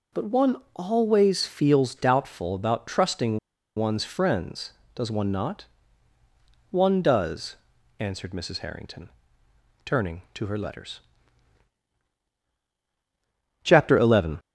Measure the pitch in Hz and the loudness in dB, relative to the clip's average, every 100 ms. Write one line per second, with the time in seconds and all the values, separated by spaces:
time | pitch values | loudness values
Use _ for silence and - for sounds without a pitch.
0 | _ - 214 247 269 247 _ - 180 226 | _ -8 -2 0 0 -2 _ -12 -2 0
1 | 220 214 202 185 - - 147 143 127 - | 2 4 4 2 -6 0 4 4 2 0
2 | 127 131 - - 87 95 107 117 - - | 2 2 0 -8 -6 -4 -2 -4 -2 0
3 | 185 - 120 107 _ _ _ - 110 107 | 0 0 -2 -2 _ _ _ -4 -2 -2
4 | - - 185 104 78 - - _ _ - | -6 -2 0 0 -4 -12 -16 _ _ -10
5 | 113 107 101 95 120 208 - _ _ _ | -6 -2 -2 -2 -4 -8 -18 _ _ _
6 | _ _ _ _ _ _ _ 180 190 190 | _ _ _ _ _ _ _ 0 2 4
7 | 165 117 82 - - - _ _ _ _ | 4 2 0 -6 -12 -16 _ _ _ _
8 | 104 95 92 90 - 92 80 73 - - | -6 -6 -8 -10 -8 -10 -10 -12 -16 -16
9 | 85 _ _ _ _ _ _ _ - 139 | -20 _ _ _ _ _ _ _ -4 -4
10 | 92 82 - - 104 104 87 - - - | -2 -8 -16 -10 -6 -6 -8 -10 -18 -20
11 | _ _ _ _ _ _ _ _ _ _ | _ _ _ _ _ _ _ _ _ _
12 | _ _ _ _ _ _ _ _ _ _ | _ _ _ _ _ _ _ _ _ _
13 | _ _ _ _ _ _ - 165 - 127 | _ _ _ _ _ _ 4 4 6 4
14 | 117 110 80 73 _ | 6 4 2 -6 _